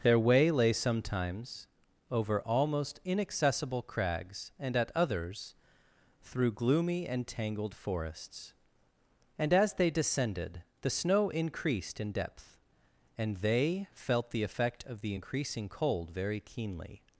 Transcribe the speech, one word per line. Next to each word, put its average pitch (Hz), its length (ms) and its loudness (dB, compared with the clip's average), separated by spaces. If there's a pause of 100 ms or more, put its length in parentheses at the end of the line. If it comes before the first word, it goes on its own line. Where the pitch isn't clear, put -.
Their 117 140 6
way 127 320 6
lay 120 240 4
sometimes 107 920 -2 (420)
over 107 320 0
almost 143 680 0
inaccessible 147 760 0
crags, 92 760 -4
and 127 180 -2
at 117 180 2
others, 101 600 -2 (680)
through 123 300 0
gloomy 170 540 0
and 123 200 -4
tangled 107 480 -4
forests, - 760 -6 (840)
and 151 160 2
as 196 220 6
they 175 160 4
descended, 98 720 -2 (180)
the 127 100 0
snow 196 380 2
increased 156 720 -2
in 104 140 -4
depth, - 440 -6 (600)
and 107 200 -2
they 131 560 0
felt - 380 -2
the 113 120 0
effect 120 420 -2
of 113 160 -10
the 104 140 -2
increasing 107 560 -4
cold 92 420 -2
very 98 300 -4
keenly. 98 680 -8 (140)